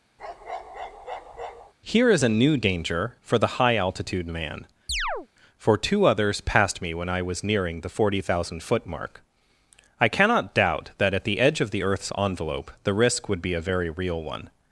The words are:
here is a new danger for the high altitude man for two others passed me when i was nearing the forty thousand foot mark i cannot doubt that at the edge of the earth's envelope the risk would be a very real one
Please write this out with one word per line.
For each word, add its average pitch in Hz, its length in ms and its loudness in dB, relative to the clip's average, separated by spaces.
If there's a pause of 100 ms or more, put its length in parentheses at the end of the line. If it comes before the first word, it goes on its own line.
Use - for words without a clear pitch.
(1900)
here 247 220 4
is 185 140 6
a 120 80 4
new 123 260 4
danger 92 680 -2
for - 160 0
the 104 80 4
high 120 300 4
altitude 92 500 -2
man 82 400 -8 (920)
for 107 180 4
two 202 300 2
others 104 340 2
passed - 400 2
me 85 140 -6
when 87 120 -4
i 90 140 -2
was 90 220 -4
nearing 92 380 0
the 90 100 -8
forty 98 320 0
thousand 87 400 -2
foot - 240 0
mark - 360 -10 (760)
i 117 80 6
cannot 208 460 2
doubt 90 420 2
that 98 160 2
at 95 120 -2
the 104 140 -2
edge 147 220 2
of 120 80 0
the 98 140 -4
earth's 95 340 -2
envelope 85 540 -2 (140)
the 101 100 0
risk 120 340 0
would 87 140 -2
be 90 100 -2
a 85 80 0
very 90 300 -2
real 82 320 -4
one 65 260 -10 (220)